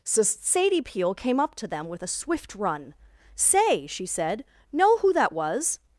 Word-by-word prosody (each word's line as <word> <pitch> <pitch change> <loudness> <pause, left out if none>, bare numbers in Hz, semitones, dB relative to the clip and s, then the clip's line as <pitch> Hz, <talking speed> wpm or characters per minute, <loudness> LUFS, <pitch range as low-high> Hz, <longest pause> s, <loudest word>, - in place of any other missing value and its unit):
so 220 - +3
Sadie 350 - +2
Peel 185 -8 -3
came 250 +6 -2
up 300 +1 -1
to 215 - -9
them 155 -4 -8
with 175 +1 -11
a 180 - -9
swift 305 - -5
run. 150 -9 -5 0.4
"Say!" 390 - +4
she 185 +5 -8
said, 180 +8 -4 0.3
"know 390 +9 +5
who 395 -3 +3
that 330 - +2
was?" 165 - -2
220 Hz, 180 wpm, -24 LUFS, -, 0.4 s, know